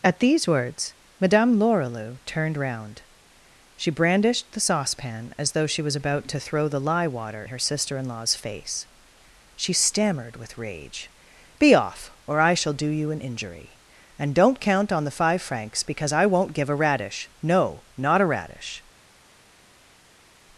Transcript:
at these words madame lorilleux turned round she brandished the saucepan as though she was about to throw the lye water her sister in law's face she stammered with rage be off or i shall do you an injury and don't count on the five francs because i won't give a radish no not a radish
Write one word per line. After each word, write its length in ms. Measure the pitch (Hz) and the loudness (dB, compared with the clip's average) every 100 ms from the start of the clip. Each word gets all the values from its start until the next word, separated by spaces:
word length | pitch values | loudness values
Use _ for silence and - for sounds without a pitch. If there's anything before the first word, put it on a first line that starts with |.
at 160 | 196 - | 2 4
these 280 | 247 311 - | 2 4 2
words 480 | 147 123 - - - - - | 0 0 -6 -10 -10 -20 -2
madame 400 | 190 208 240 220 | 4 6 6 4
lorilleux 580 | 220 208 127 117 107 127 | 4 4 0 -4 -10 -10
turned 320 | - 160 156 147 | -6 -4 -2 -2
round 460 | 135 113 107 107 - - _ _ _ - _ | -4 -4 -10 -16 -20 -20 _ _ _ -20 _
she 160 | - - | -4 -4
brandished 640 | 147 170 190 220 247 - | 2 2 4 4 0 -4
the 60 | 214 | -4
saucepan 760 | - 165 131 - 127 110 120 - | 0 0 -2 -6 -8 -10 -10 -6
as 140 | 143 | -2
though 160 | 156 151 | 0 0
she 160 | - | 0
was 120 | 147 | -2
about 320 | 143 143 143 139 | -2 -2 -2 -2
to 100 | 143 | -8
throw 280 | - 151 151 | -4 -2 0
the 120 | 139 | -2
lye 280 | 143 170 170 | 0 0 0
water 380 | 120 110 107 104 | -4 -8 -10 -12
her 100 | 127 | -6
sister 400 | - 147 - 135 | -4 -2 -4 -4
in 80 | 131 | -6
law's 300 | 113 117 - | -6 -4 -4
face 500 | 113 98 - - - - - _ - - - - | -4 -10 -8 -10 -10 -20 -20 _ -20 -20 -20 -8
she 180 | - | -2
stammered 600 | 175 - - 214 151 117 117 | 2 2 2 0 0 -6 -14
with 220 | 113 - | -14 -10
rage 520 | 110 85 67 - - - - - - - | -10 -10 -12 -14 -16 -20 -20 -20 -20 4
be 160 | 302 | 8
off 380 | 180 98 - - - - | 8 4 -8 -18 -16 -4
or 120 | 151 | 4
i 140 | 165 | 4
shall 200 | 175 156 | 4 0
do 140 | 143 151 | -2 -2
you 220 | 151 151 | -2 -2
an 100 | 156 | -4
injury 600 | 135 113 104 85 - - - - - - | -6 -8 -8 -12 -18 -20 -20 -20 -20 -4
and 160 | 143 | 0
don't 240 | 139 214 262 | 6 6 4
count 320 | 208 190 208 | 0 2 2
on 140 | 170 | 0
the 60 | 147 | -2
five 300 | - 165 175 | 0 0 0
francs 420 | - 123 107 - | -2 -8 -6 -6
because 280 | - - 151 | -6 -4 0
i 140 | 151 | 2
won't 280 | 202 180 190 | 4 4 0
give 160 | 156 139 | -2 -2
a 60 | |
radish 560 | 143 156 135 101 - - - | 2 2 0 -4 -10 -14 -6
no 420 | 156 185 120 73 - - | 2 4 2 -2 -16 -4
not 220 | 139 180 | 2 4
a 60 | |
radish 580 | 185 117 82 - - - - - _ _ - - - - - _ - - _ _ _ _ _ | 4 0 -4 -14 -14 -14 -18 -20 _ _ -20 -20 -20 -20 -20 _ -20 -20 _ _ _ _ _